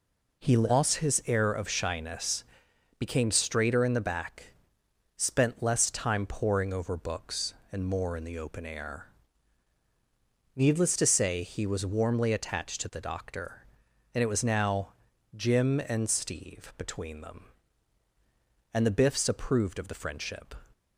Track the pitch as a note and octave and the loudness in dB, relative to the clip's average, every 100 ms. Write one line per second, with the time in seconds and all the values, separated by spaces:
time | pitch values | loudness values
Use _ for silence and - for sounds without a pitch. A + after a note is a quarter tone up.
0 | _ _ _ _ - A#2 A2+ B2 D#3 - | _ _ _ _ 4 6 6 4 4 0
1 | D#3 - - A#2 G#2+ G#2+ G2 - F#2 E2+ | 0 0 2 2 2 0 -4 -2 -2 -4
2 | D#2+ E2+ - - - - _ _ _ _ | -6 -6 -4 -4 -8 -20 _ _ _ _
3 | - C#3 A2+ - - A#2 A2+ B2 B2 A#2+ | -2 0 2 2 2 2 2 2 2 0
4 | G2+ F2 - - - _ _ _ _ _ | -2 -4 -6 -14 -20 _ _ _ _ _
5 | _ - - - A#2+ - A#2 A#2 - - | _ -6 0 4 2 2 0 2 0 0
6 | A#2+ G#2 G2 - A2 G2 F#2+ F#2+ F2+ E2+ | 0 0 0 -2 2 2 0 -2 -4 -6
7 | E2+ D#2+ - - - - _ G2 F#2+ F#2+ | -4 -8 -6 -6 -6 -8 _ -4 -2 0
8 | F2+ E2 E2 E2 D#2 - D#2+ D#2 D2 C#2+ | -2 -4 -6 -8 -8 -8 -10 -8 -8 -10
9 | - _ _ _ _ _ _ _ _ _ | -14 _ _ _ _ _ _ _ _ _
10 | _ _ _ _ _ C3 C3+ D#3 F3 - | _ _ _ _ _ 2 4 6 2 4
11 | - - G2 F2 F2 - G2+ G2 F#2 G#2+ | 4 4 2 0 -4 -4 -2 0 0 0
12 | A2+ A#2+ A#2 G#2+ - E2+ - - - F#2 | 2 2 2 0 -2 -6 -4 -8 -8 -8
13 | E2+ E2 - - F2 - - _ _ _ | -8 -8 -8 -10 -10 -14 -20 _ _ _
14 | _ B2 A2+ G#2 A#2+ G#2+ G#2 G2 G2 _ | _ -2 0 0 2 2 2 0 -4 _
15 | _ _ _ A2 A2 B2 B2+ C#3 C#3 A2+ | _ _ _ -4 2 4 4 0 -2 -2
16 | A2 - - E2 F2 - - - - - | 0 -2 -4 -10 -10 -16 -18 -10 -10 -8
17 | D#2+ D2+ D#2+ - - _ _ _ _ _ | -10 -10 -14 -16 -20 _ _ _ _ _
18 | _ _ _ _ _ _ _ A2+ A2+ G2+ | _ _ _ _ _ _ _ 2 2 6
19 | C3+ - - - - B2 G2 G2+ F#2 - | 4 4 -2 -2 0 2 2 -4 -10 -8
20 | D#2 D2+ - - - - - _ _ | -8 -6 -8 -10 -14 -16 -18 _ _